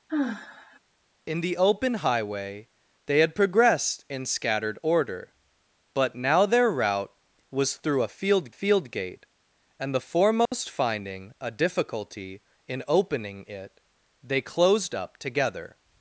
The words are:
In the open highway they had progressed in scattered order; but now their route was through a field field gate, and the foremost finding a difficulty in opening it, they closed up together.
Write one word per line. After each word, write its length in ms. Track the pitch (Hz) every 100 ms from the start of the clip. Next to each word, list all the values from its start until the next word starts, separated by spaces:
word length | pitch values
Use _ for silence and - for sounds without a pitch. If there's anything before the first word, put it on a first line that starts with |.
| _ 311 254 202 - - - - _ _ _ _
In 140 | - 160
the 160 | 180
open 400 | 170 190 208 254
highway 720 | 226 139 120 104 101 98 101 110 _ _ _
they 140 | - 147
had 160 | 160
progressed 680 | 185 196 185 240 160 - - _
in 160 | 135
scattered 520 | 131 - 120 107 107 101
order; 480 | 156 170 117 90 - _ _ _ _ _ _
but 220 | - 131
now 300 | 127 131 160
their 240 | 196 240 240
route 440 | 147 104 101 98 _ _ _ _
was 280 | 135 135 -
through 260 | 156 139
a 60 | 113
field 420 | - 196 196 131
field 420 | - 196 185 131
gate, 380 | 107 92 95 _ _ _ _ _ _
and 160 | 135
the 60 | 131
foremost 720 | - 170 202 226 233 240 -
finding 640 | - 123 107 98 95 95 -
a 120 | 120
difficulty 920 | 107 175 - 151 113 101 107 95 95 _ _ -
in 140 | 131 127
opening 580 | 170 196 135 104 98 98
it, 340 | 98 98 _ _ _ _ _
they 180 | 123 135
closed 540 | - - 180 214 180 104
up 220 | 90 _
together. 600 | 135 127 127 87 82 - _ _